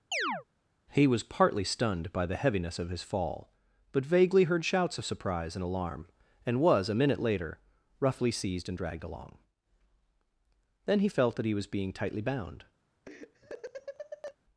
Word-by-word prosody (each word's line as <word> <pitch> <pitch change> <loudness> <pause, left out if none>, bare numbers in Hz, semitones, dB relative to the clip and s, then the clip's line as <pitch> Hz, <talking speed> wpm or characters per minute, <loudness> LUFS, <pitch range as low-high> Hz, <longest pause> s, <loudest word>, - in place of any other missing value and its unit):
He 140 0 +6
was 120 -5 +2
partly 120 - +2
stunned 95 -6 -1
by 90 -1 -1
the - - -3
heaviness 95 -12 -1
of 90 -1 -5
his 90 -3 -6
fall, - - -5 0.4
but 135 -1 0
vaguely 185 +2 +7
heard 170 -1 0
shouts 175 -6 +1
of 115 - -6
surprise 85 -6 -4
and 95 -2 -5
alarm, 90 -3 -5 0.4
and 125 +2 0
was, 130 - +5
a 105 - 0
minute 135 0 +3
later, 100 -9 -2 0.4
roughly 130 -3 +1
seized 90 -5 -4
and 90 - -5
dragged 85 -3 -7
along. - - -13 1.5
Then 200 0 +3
he 210 - +3
felt 130 - +2
that 125 - -3
he 110 -1 0
was 100 -1 -4
being 95 -2 -4
tightly 100 +2 -5
bound. 130 +5 -6
110 Hz, 150 wpm, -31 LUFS, 90-140 Hz, 1.5 s, vaguely